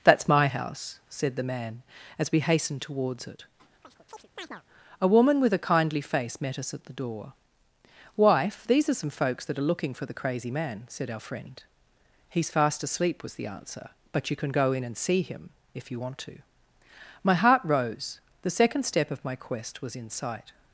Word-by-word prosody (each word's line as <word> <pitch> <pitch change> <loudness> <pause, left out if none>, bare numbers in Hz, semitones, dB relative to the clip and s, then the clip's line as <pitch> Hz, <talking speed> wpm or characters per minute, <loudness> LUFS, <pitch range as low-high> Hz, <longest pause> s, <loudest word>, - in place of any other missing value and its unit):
"That's - - +8
my 145 -1 +7
house," 135 -3 -5
said 140 -4 -3
the 130 - -3
man, 120 -2 -6 0.3
as 155 -3 -2
we 160 - +5
hastened 155 -4 +1
towards 130 -3 -5
it. - - -16 1.5
A 185 - +4
woman 240 +8 +7
with 245 -6 +4
a 185 - 0
kindly 160 -3 +3
face 145 -5 -3
met 135 -1 -4
us 135 -1 -5
at - - -11
the 135 - -17
door. 115 -6 -8 0.8
"Wife, 210 -1 +5
these 295 +6 +4
are 285 - +3
some 150 -9 -4
folks 130 -2 -2
that 150 -2 -5
are 145 +3 0
looking 170 -5 -1
for - - -8
the - - -10
crazy 125 -2 -4
man," 125 -6 -5
said 130 +1 -7
our 110 - -7
friend. - - -11 0.7
"He's 165 -2 -1
fast 150 -1 +2
asleep," 175 +3 -1
was - - -11
the - - -7
answer, - - -12 0.2
"but - - -2
you 150 - -1
can 145 -2 -4
go 135 -1 +3
in 130 -1 -2
and 115 -3 -10
see 185 +6 +2
him, - - -12 0.2
if - - -12
you 120 - -6
want 125 +2 -8
to." - - -12 0.8
My 190 -1 +5
heart 245 +7 +7
rose. 135 -3 -1 0.2
The 180 - -1
second 235 - +3
step 155 -8 +1
of 145 - -7
my 130 -1 -4
quest 125 -3 -8
was 130 -1 -8
in 115 -3 -12
sight. - - -7
145 Hz, 195 wpm, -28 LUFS, 130-170 Hz, 1.5 s, That's